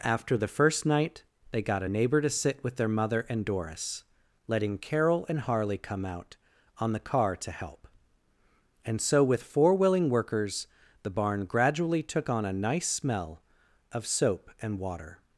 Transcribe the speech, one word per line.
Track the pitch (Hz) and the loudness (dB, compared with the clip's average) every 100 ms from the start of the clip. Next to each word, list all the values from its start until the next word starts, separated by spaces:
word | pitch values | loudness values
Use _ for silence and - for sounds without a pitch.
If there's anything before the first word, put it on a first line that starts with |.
After | 117 113 - | 0 -2 0
the | 120 101 | -2 0
first | - 151 - | 2 2 2
night | 151 147 160 - _ _ - | 0 2 0 -6 _ _ -8
they | 117 | -4
got | 101 98 | -2 -2
a | 95 | 0
neighbor | 104 120 147 | 0 2 2
to | 143 | 2
sit | - 143 135 | 0 -2 -2
with | 127 127 | -6 -2
their | 113 | 0
mother | 107 107 113 - | 2 0 -2 -2
and | 117 | -4
Doris, | 104 98 80 82 - - _ _ _ _ - | -2 -2 -4 -8 -10 -10 _ _ _ _ -4
letting | 110 104 101 | 0 0 -4
Carol | - 156 160 170 180 | -2 2 2 2 0
and | 156 | -4
Harley | 127 113 104 101 | 0 0 0 -4
come | - 101 | -4 -6
out | 95 87 - - _ _ _ - | -4 -6 -12 -20 _ _ _ -4
on | 113 | -2
the | 107 | -2
car | - 135 104 | 0 2 2
to | 90 - | -2 -8
help; | - 92 - - _ _ _ _ _ _ _ _ _ | -10 -12 -12 -20 _ _ _ _ _ _ _ _ _
and | - 110 | -4 -2
so | - 143 | 4 4
with | 135 120 | 6 4
four | - 147 160 | 0 4 6
willing | 190 190 185 160 | 6 4 4 4
workers | 120 - 110 104 - - _ _ _ | 2 2 0 0 -4 -12 _ _ _
the | 104 | -6
barn | 95 104 101 95 | -2 0 0 -2
gradually | 117 131 151 170 165 | 2 2 2 -2 -2
took | 156 165 147 | -2 -4 -2
on | 117 | -2
a | 101 | -2
nice | 95 107 160 - | -2 -2 -2 -4
smell | - 139 104 80 82 _ _ _ _ _ | -4 -2 -2 -4 -12 _ _ _ _ _
of | 120 - | -8 -4
soap | - 127 90 - _ | 0 2 0 -8 _
and | 110 98 | -6 -4
water. | 95 85 80 90 _ | -4 -6 -10 -18 _